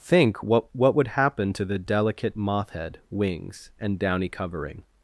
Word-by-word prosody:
Think 165 - +5
what 115 +5 +2
what 130 +3 +5
would 145 - +4
happen 135 -8 +1
to 100 +1 -4
the 100 +1 -2
delicate 105 +3 0
moth 100 -1 -2
head, 80 -1 -9
wings, 100 -5 -4
and 100 -3 -3
downy 90 -2 0
covering! 90 -3 -8
100 Hz, 165 wpm, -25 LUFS, 95-115 Hz, -, Think